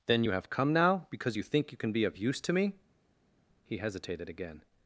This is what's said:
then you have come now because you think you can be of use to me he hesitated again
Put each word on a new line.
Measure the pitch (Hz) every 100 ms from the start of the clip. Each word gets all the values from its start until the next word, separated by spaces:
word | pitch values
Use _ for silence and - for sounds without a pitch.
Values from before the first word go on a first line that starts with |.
| -
then | 117
you | 113
have | 95 -
come | - 139
now | 160 175 190 156
because | 123 127
you | 107
think | - 151 -
you | 123
can | 117
be | 110
of | 101 92
use | 113 135
to | -
me | 175 202 196 _ _ _ _ _ _ _ _
he | _ 107
hesitated | 107 92 - 82 85
again | 85 87 78 _ _